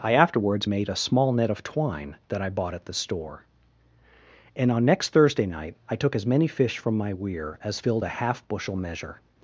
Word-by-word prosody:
I 110 Hz, +1 st, +2 dB
afterwards 105 Hz, -10 st, +4 dB
made 100 Hz, 0 st, -1 dB
a 95 Hz, -, -2 dB
small 130 Hz, +4 st, +3 dB
net 115 Hz, -2 st, +2 dB
of 105 Hz, 0 st, -5 dB
twine 80 Hz, -, -4 dB
that 100 Hz, -, -3 dB
I 95 Hz, -, -2 dB
bought 95 Hz, -2 st, -4 dB
at 85 Hz, 0 st, -11 dB
the -, -, -12 dB
store; 80 Hz, -2 st, -5 dB, 1.1 s
and 125 Hz, -2 st, +3 dB
on 120 Hz, 0 st, +2 dB
next 190 Hz, +9 st, +4 dB
Thursday 145 Hz, -6 st, +5 dB
night 80 Hz, -3 st, -8 dB
I 115 Hz, -, -2 dB
took 140 Hz, 0 st, 0 dB
as 110 Hz, -, -2 dB
many 140 Hz, +7 st, +4 dB
fish 135 Hz, -7 st, 0 dB
from 115 Hz, -2 st, -1 dB
my 105 Hz, -1 st, -2 dB
weir 85 Hz, -5 st, -7 dB
as 105 Hz, -1 st, -4 dB
filled 115 Hz, -2 st, 0 dB
a -, -, -2 dB
half 120 Hz, +1 st, -3 dB
bushel 100 Hz, -1 st, -5 dB
measure. 85 Hz, -3 st, -8 dB
105 Hz, 210 wpm, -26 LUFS, 95-125 Hz, 1.1 s, Thursday